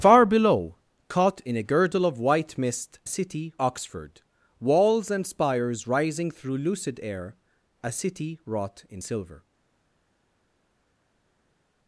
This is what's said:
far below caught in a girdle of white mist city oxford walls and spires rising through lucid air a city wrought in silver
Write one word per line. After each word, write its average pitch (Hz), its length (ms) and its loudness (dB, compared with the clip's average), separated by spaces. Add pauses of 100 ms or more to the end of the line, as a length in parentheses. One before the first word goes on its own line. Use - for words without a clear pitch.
far 233 240 10
below 190 520 2 (320)
caught 185 320 0
in 123 140 -4
a 113 60 -2
girdle 175 460 2
of 143 100 -2
white 147 400 0
mist - 480 -4
city 165 520 -8
oxford 90 640 -6 (400)
walls 196 500 2
and 190 160 -4
spires 120 640 -2
rising 156 420 0
through 135 280 -6
lucid 147 440 -4
air 95 320 -8 (480)
a 123 80 -6
city 160 560 -8
wrought 104 420 -6
in 95 120 -14
silver 87 480 -10 (2500)